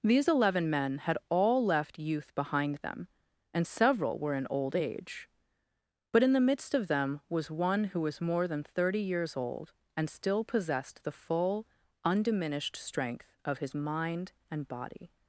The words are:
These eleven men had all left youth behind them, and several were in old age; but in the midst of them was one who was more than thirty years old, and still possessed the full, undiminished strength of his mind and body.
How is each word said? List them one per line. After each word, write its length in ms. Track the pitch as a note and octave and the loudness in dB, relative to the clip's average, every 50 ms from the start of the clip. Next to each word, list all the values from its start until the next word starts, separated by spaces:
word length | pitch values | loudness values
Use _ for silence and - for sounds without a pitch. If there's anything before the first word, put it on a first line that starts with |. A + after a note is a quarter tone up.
| - | 4
These 240 | G#3+ A#3+ C4+ C#4+ | 6 4 6 6
eleven 420 | - D#4+ C4+ A3+ G3 F#3 F3+ E3+ D#3 | 4 4 6 6 4 4 2 2 2
men 300 | D3+ C#3+ C#3 C3+ C3+ C#3 | 2 2 0 0 -2 -2
had 180 | - E3+ D#3+ - _ _ | 0 0 -2 -2 _ _
all 340 | E3+ F3+ G3 A3 B3 C4 A#3+ | 2 4 4 4 4 4 4
left 360 | G3+ E3 D3+ D3+ - - - | 4 2 2 0 -2 -8 -8
youth 340 | D#3 D#3 D#3 D3+ - - _ | -4 -2 -2 -2 -4 -6 _
behind 440 | - C#3+ - - C#3+ C#3+ C#3+ C#3+ | -4 -4 0 0 0 0 0 -4
them, 300 | - - - - - F3+ _ _ _ _ _ _ _ _ _ - | -4 -6 -8 -8 -8 -12 _ _ _ _ _ _ _ _ _ -2
and 140 | E3+ E3+ | -2 -2
several 520 | - - - A3+ B3+ C#4 G#3 D#3 A2+ - | -2 2 4 4 4 4 2 0 -2 -2
were 160 | - D3 D3 C#3+ | -2 -2 -2 -2
in 140 | C3+ C3+ - | -2 -2 -2
old 260 | C3+ C#3 C3+ C3+ - | -2 -2 -2 0 -2
age; 520 | F#3+ D#3 B2 - - F3+ - - - - _ _ _ _ _ _ _ _ _ _ _ _ _ _ _ _ _ - | -2 -2 -2 -4 -8 -10 -12 -14 -14 -16 _ _ _ _ _ _ _ _ _ _ _ _ _ _ _ _ _ 4
but 100 | A#3 B3+ | 4 6
in 100 | C4 C4 | 6 6
the 60 | C4+ | 6
midst 340 | B3+ B3+ C#4 C4+ - - - | 4 4 2 0 -2 -2 0
of 140 | C4+ G#3 | 0 2
them 320 | E3 D3+ C#3+ C#3 C3+ C#3+ D3 _ | 2 0 0 0 -2 -4 -6 _
was 240 | _ E3+ E3 D3+ - | _ -4 -2 -2 -4
one 340 | D#3 D#3+ F3 F3+ F#3+ G#3 G#3+ | -4 -2 0 2 2 0 0
who 140 | F#3+ - F3 | -2 -2 -2
was 220 | D#3 D3+ D3+ - | -2 -2 -2 -2
more 260 | E3+ E3+ E3+ E3+ F3+ | -2 -2 0 0 0
than 160 | F3 D#3+ D3 D3 | -2 -2 -6 -6
thirty 380 | - _ F3+ F3 F#3 F#3+ G#3+ | -4 _ 0 0 0 0 -2
years 340 | G#3 F#3 F3+ F3 E3+ D#3 - | -2 -2 -2 -2 -2 -4 -4
old, 380 | C3+ B2+ A#2+ - - D#3 - _ _ _ _ _ | -4 -4 -4 -6 -8 -10 -14 _ _ _ _ _
and 120 | D#3 D#3 | -4 -4
still 380 | D#3 - - - F#3+ G3 G#3+ A3+ | -4 -4 -4 -2 0 0 0 -2
possessed 580 | - - A3+ F3+ D#3+ C#3+ C3 C3+ - - - _ | 0 -2 -2 0 0 -2 -4 -4 -8 -18 -8 _
the 80 | D3+ | -8
full, 540 | - - - - E3 E3 F3 F#3 G3+ G#3+ A3+ _ _ _ _ _ _ _ - | -8 -8 -4 -2 0 0 2 0 0 -2 -6 _ _ _ _ _ _ _ -2
undiminished 720 | E3 F3+ G#3 G#3+ A#3 A3 F#3+ E3 D3+ C#3+ D3 - - - | 0 2 2 2 2 0 0 -2 -2 -2 -4 -4 -6 -10
strength 560 | - - - - D#3 C3+ A#2+ A#2+ - - _ _ _ _ | -12 -14 -6 -4 -2 -2 -2 -4 -10 -14 _ _ _ _
of 140 | D3 C#3 - | -6 -4 -4
his 140 | D3+ C3+ | -4 -6
mind 600 | - D3 D3 D3+ D3+ D#3+ D#3+ E3 E3+ F3 F#3 - _ _ _ _ | -4 -4 -4 -2 -2 -2 -2 -2 -4 -6 -8 -10 _ _ _ _
and 160 | D#3+ D3+ C#3 | -6 -6 -6
body. 440 | _ B2 A#2+ B2 - - - F3+ - _ _ _ | _ -8 -8 -8 -10 -12 -16 -18 -20 _ _ _